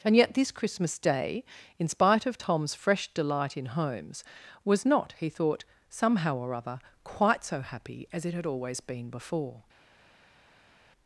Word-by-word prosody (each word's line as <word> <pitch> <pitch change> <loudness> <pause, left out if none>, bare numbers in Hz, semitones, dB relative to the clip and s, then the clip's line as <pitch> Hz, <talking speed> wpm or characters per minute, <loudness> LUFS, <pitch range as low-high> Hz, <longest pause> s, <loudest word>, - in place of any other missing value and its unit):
And 215 +1 +6
yet 240 0 +8
this 265 +1 +2
Christmas 190 -8 -2
day, 150 - 0 0.3
in 170 -3 0
spite 195 - +5
of 255 -3 -2
Tom's 155 -6 0
fresh 200 -1 +1
delight 145 -3 -1
in 135 -2 -6
homes, 140 -4 -4 0.4
was 200 +1 +3
not, 285 0 +4
he 160 - -2
thought, 155 0 -1 0.2
somehow 190 - +2
or 125 0 -5
other, 120 +1 -7 0.2
quite - - +3
so - - -4
happy - - -12
as 170 +1 -5
it 175 - -2
had 175 0 -5
always 125 -4 -4
been 120 -2 -9
before. 125 -1 -6
160 Hz, 155 wpm, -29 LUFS, 130-200 Hz, 0.4 s, yet